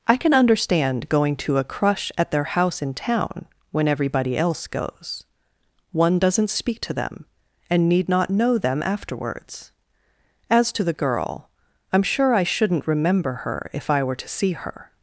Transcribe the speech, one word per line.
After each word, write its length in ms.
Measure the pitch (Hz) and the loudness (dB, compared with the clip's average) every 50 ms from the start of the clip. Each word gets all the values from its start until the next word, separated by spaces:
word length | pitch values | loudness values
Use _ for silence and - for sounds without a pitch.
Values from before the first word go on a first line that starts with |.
| _ | _
"I 100 | - 247 | 2 2
can 160 | 254 - 320 294 | 4 4 4 6
understand 760 | 262 254 226 226 220 - - 185 165 139 135 131 120 - - | 6 6 6 4 2 2 0 2 2 2 0 0 -2 -2 0
going 260 | 156 147 147 147 147 | 2 2 2 2 0
to 200 | 131 - - 139 | -2 -2 0 0
a 60 | 135 135 | 0 0
crush 480 | - - - 208 202 202 - - - - | -2 -4 0 0 0 0 0 -6 -6 -2
at 140 | - 170 - | -2 -2 0
their 120 | - 147 143 | 0 -2 -2
house 380 | - - 185 180 180 - - | -2 0 0 0 0 0 -4
in 120 | 147 135 131 | -6 -6 -6
town 520 | - - - 240 214 - - - - - _ _ _ _ _ | -6 -4 -2 -2 -2 -2 -4 -6 -12 -14 _ _ _ _ _
when 160 | - 156 151 | -2 0 2
everybody 500 | 151 147 143 143 139 135 135 127 127 127 | 2 2 0 0 0 0 0 0 0 0
else 300 | - 165 175 156 - - | 0 0 0 0 -4 -8
goes. 560 | - - 131 - - _ _ - - - - - _ _ _ _ _ _ _ _ _ _ _ _ _ | -8 -6 -6 -6 -6 _ _ -14 -12 -12 -12 -14 _ _ _ _ _ _ _ _ _ _ _ _ _
One 280 | - 156 165 170 185 180 | 0 2 4 4 4 4
doesn't 300 | 190 185 180 - 214 196 | 2 2 2 2 0 0
speak 320 | - - - - 226 - | -2 -4 -4 -4 -4 -4
to 120 | - - - | -6 -6 -4
them, 320 | 131 120 - - - 156 _ _ _ _ _ _ _ _ _ | -4 -4 -6 -8 -12 -18 _ _ _ _ _ _ _ _ _
and 180 | 175 175 170 | 2 2 4
need 220 | 170 175 180 180 | 4 4 2 2
not 220 | 180 185 185 185 - | 2 0 0 0 0
know 280 | 196 202 233 247 247 | 0 0 2 2 0
them 240 | 220 - 131 131 147 | 0 0 0 -2 0
afterwards. 920 | - - 202 208 - - 131 - - 117 - - _ - - - - - _ _ _ _ _ _ _ _ _ _ _ _ _ _ _ _ | -2 -2 -4 -4 -6 -10 -8 -6 -6 -6 -6 -8 _ -16 -18 -18 -18 -20 _ _ _ _ _ _ _ _ _ _ _ _ _ _ _ _
As 220 | 226 240 240 - - | 2 2 2 2 -2
to 100 | - 185 | -2 -2
the 100 | 170 156 | -2 0
girl, 560 | - 151 135 123 95 78 73 71 - - _ _ _ _ _ _ _ _ _ | 0 0 0 0 0 -2 -4 -6 -10 -14 _ _ _ _ _ _ _ _ _
I'm 120 | - 190 196 | 0 0 2
sure 300 | - - - 269 262 247 | 2 0 2 2 4 4
I 100 | 202 180 | 2 2
shouldn't 440 | - - - 220 185 180 147 - | 0 0 0 0 0 0 0 0
remember 580 | - 156 151 151 175 190 196 160 135 123 - - | 0 0 2 2 2 2 0 0 -2 -6 -6 -6
her 240 | - 117 - - - - | -6 -6 -6 -8 -8 -8
if 160 | - - - | -6 -2 0
I 140 | 147 139 135 | 0 0 0
were 120 | 131 131 | -2 -4
to 120 | - - | -6 -8
see 260 | - - - - 190 170 | -12 -4 -2 -2 -2 -2
her." 380 | - - - - - - _ _ _ | -2 -8 -10 -12 -12 -20 _ _ _